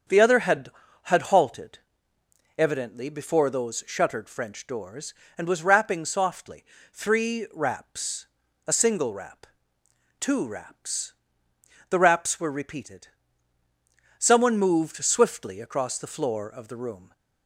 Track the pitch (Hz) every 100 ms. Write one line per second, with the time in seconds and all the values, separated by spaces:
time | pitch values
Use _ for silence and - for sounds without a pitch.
0 | _ 190 233 247 185 147 127 _ _ _
1 | - 175 - 190 135 - 80 - _ _
2 | _ _ _ _ _ - 156 139 120 95
3 | 135 151 - 165 139 127 117 - - -
4 | 165 117 104 - 113 104 - 120 90 120
5 | - _ _ - 170 180 170 202 214 175
6 | 156 196 185 - - 82 _ - _ -
7 | 202 220 226 233 202 160 139 104 _ -
8 | - - - _ _ _ - 151 233 202
9 | 127 98 90 - - _ _ _ _ _
10 | _ _ - 277 135 95 - _ - -
11 | - _ _ _ _ _ _ _ _ 185
12 | 180 170 - - 165 139 139 147 - 95
13 | - _ _ _ _ _ _ _ _ _
14 | _ _ - 233 240 220 190 165 156 -
15 | - - 240 - 110 95 117 143 127 -
16 | - - 143 107 104 131 107 120 123 95
17 | 90 _ _ _